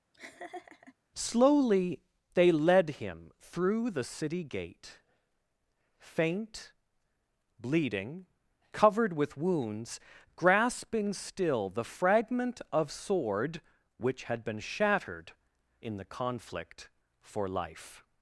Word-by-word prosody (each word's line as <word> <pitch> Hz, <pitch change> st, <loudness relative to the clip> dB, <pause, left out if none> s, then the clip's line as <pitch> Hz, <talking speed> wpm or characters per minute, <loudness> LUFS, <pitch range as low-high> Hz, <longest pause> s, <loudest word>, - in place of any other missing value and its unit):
Slowly 235 Hz, -8 st, +4 dB, 0.3 s
they 175 Hz, -1 st, +8 dB
led 175 Hz, +1 st, +5 dB
him 85 Hz, -, -11 dB
through 210 Hz, +8 st, -1 dB
the 125 Hz, -, -3 dB
city 165 Hz, +8 st, -5 dB
gate, 95 Hz, -, -11 dB, 1.0 s
faint, 215 Hz, -, -4 dB, 0.9 s
bleeding, 145 Hz, -, -2 dB, 0.5 s
covered 215 Hz, -1 st, +5 dB
with 145 Hz, -3 st, -2 dB
wounds, 125 Hz, -10 st, -3 dB, 0.3 s
grasping 205 Hz, +2 st, +3 dB
still 175 Hz, -, -2 dB
the 115 Hz, +5 st, -5 dB
fragment 230 Hz, -, +1 dB
of 155 Hz, 0 st, +1 dB
sword 160 Hz, -, -2 dB, 0.4 s
which 130 Hz, +2 st, -3 dB
had 120 Hz, -2 st, -5 dB
been 110 Hz, -1 st, -6 dB
shattered 190 Hz, -, -1 dB, 0.5 s
in 110 Hz, -3 st, -8 dB
the 95 Hz, -, -11 dB
conflict 125 Hz, +4 st, -8 dB, 0.3 s
for 105 Hz, -2 st, -6 dB
life. 85 Hz, -4 st, -8 dB
165 Hz, 90 wpm, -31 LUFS, -, 1.0 s, they